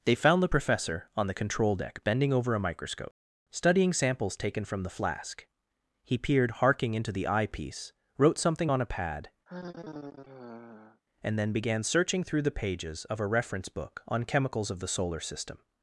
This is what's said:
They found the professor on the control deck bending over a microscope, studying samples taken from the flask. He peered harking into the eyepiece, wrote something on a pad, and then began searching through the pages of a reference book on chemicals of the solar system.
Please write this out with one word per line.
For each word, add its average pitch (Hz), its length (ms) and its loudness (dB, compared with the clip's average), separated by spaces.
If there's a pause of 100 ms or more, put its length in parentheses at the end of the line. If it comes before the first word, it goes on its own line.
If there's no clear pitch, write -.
They 120 100 6
found 170 260 6
the 185 80 4
professor 107 680 0
on 107 100 0
the 95 60 -2
control 107 420 0
deck - 300 -8
bending 131 260 2
over 123 240 2
a 104 40 2
microscope, 85 540 -4 (380)
studying 185 400 4
samples 131 460 0
taken 104 260 -2
from 98 200 -4
the 90 60 -4
flask. - 560 -6 (600)
He 127 120 0
peered 127 340 4
harking 127 420 2
into 110 180 -2
the 92 160 -2
eyepiece, 95 640 -2 (260)
wrote 147 200 6
something 160 340 0
on 131 120 2
a 117 60 0
pad, 78 440 -6 (1900)
and 107 160 -2
then 107 140 0
began 110 320 0
searching 180 400 2
through 151 200 -2
the 143 80 2
pages 87 540 -4
of 107 140 -4
a 107 80 0
reference 104 400 0
book - 400 -10
on 117 160 0
chemicals 123 480 0
of 92 80 -4
the 98 80 -6
solar 87 320 -2
system. - 400 -10 (240)